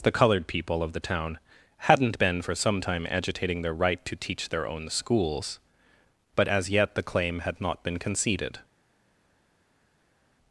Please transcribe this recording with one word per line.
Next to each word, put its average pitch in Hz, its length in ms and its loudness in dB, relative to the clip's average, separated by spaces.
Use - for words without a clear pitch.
The 107 80 4
colored 104 360 4
people 82 340 -4
of 80 120 -4
the 85 60 -6
town 80 380 -4
hadn't 131 440 4
been 90 240 2
for 87 140 -4
some 98 280 0
time 85 280 -2
agitating 90 520 -2
their 82 120 -2
right 90 320 0
to - 100 -6
teach - 340 -8
their 80 180 -4
own 80 220 -6
schools, 80 680 0
but 101 120 4
as 95 220 0
yet 101 260 2
the 98 60 0
claim 87 380 -2
had 82 220 -6
not 85 220 -4
been 87 140 -4
conceded. 98 640 -2